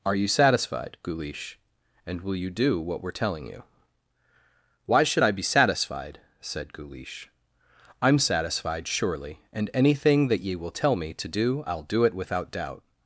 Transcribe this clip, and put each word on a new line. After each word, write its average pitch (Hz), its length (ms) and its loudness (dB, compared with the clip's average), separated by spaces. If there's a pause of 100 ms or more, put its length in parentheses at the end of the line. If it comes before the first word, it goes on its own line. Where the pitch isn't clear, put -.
Are 98 100 2
you 101 120 0
satisfied, 123 760 2
Guleesh, 80 540 -8 (480)
and 90 160 -6
will 95 140 -4
you 90 140 -4
do 104 300 0
what 82 240 -6
we're 92 80 -6
telling 85 360 -4
you?" 50 180 -14 (1200)
"Why 131 180 4
should 151 200 2
I 110 100 4
be 95 100 -6
satisfied?" 76 760 0 (200)
said 73 320 -10
Guleesh. 69 540 -14 (760)
"I'm 139 160 6
satisfied, 82 680 -2
surely, 76 540 -4 (120)
and 107 200 -2
anything 143 560 4
that 101 120 2
ye 92 140 -4
will 85 160 -6
tell 135 260 0
me 80 180 -6
to - 120 -10
do 117 400 0
I'll 82 160 -4
do 113 220 2
it 110 80 4
without 90 380 -4
doubt." 73 320 -8 (220)